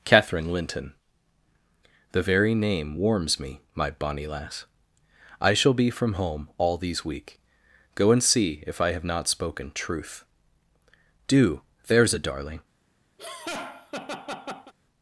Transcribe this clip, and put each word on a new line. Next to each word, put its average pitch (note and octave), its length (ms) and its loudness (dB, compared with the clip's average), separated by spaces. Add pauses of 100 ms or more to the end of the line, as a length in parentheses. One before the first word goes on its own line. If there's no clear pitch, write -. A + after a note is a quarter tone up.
Catherine F2 460 4
Linton D#2+ 420 -6 (1160)
(the F2+ 120 0
very G2+ 340 4
name E2 440 -2
warms F#2+ 420 0
me), C#2 220 -10 (120)
my D2 160 -2
bonny D2 380 -6
lass, D2+ 380 -10 (760)
I G2+ 120 6
shall C3 200 4
be A#2+ 160 4
from A2+ 240 -2
home D#2 420 -4
all F2 220 0
these F2 260 -4
week; - 360 -8 (560)
go G#2 160 6
and B2 100 4
see E2 460 2
if F2 120 -10
I F2 120 2
have E2+ 120 -6
not E2+ 240 -4
spoken D#2+ 440 -6
truth: - 520 -8 (1040)
do, A2 360 4 (260)
there's A2+ 260 6
a F2 60 -4
darling! C#2+ 400 -8 (2500)